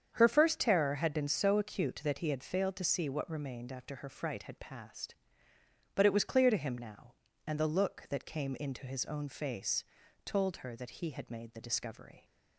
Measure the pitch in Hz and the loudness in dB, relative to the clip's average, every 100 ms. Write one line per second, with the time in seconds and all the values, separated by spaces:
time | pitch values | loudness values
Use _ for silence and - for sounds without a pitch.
0 | _ - 233 - 320 - - 180 143 143 | _ 6 6 8 6 4 4 4 4 2
1 | 160 147 143 - 196 208 202 - 143 - | 0 0 -2 2 4 2 0 0 -2 0
2 | 151 139 160 135 - 185 190 185 175 - | -2 0 0 -2 -2 0 0 -2 -2 0
3 | 151 135 - 160 143 120 123 127 - 139 | -2 -2 -4 -4 -4 -6 -8 -10 -10 -10
4 | 135 - 160 113 - - - 131 107 - | -10 -6 -4 -4 -8 -12 -12 -12 -12 -12
5 | - - _ _ _ _ _ _ _ - | -14 -14 _ _ _ _ _ _ _ 4
6 | 202 180 - 262 254 208 139 120 117 104 | 6 6 4 6 6 4 -2 -4 -8 -12
7 | 110 _ _ _ - 151 156 160 202 - | -20 _ _ _ -6 0 2 2 0 -2
8 | - 143 - 160 135 135 143 127 127 135 | -6 -6 -4 -4 -4 -2 -4 -6 -6 -6
9 | - 151 143 - 143 107 - - - _ | -4 -4 -6 -4 -4 -4 -4 -4 -6 _
10 | - _ - 202 190 - 127 117 127 - | -20 _ -2 0 0 -2 -10 -8 -10 -6
11 | 165 143 135 113 113 117 113 - 113 104 | -6 -4 -8 -8 -8 -12 -6 -4 -4 -10
12 | 92 - _ _ _ | -16 -20 _ _ _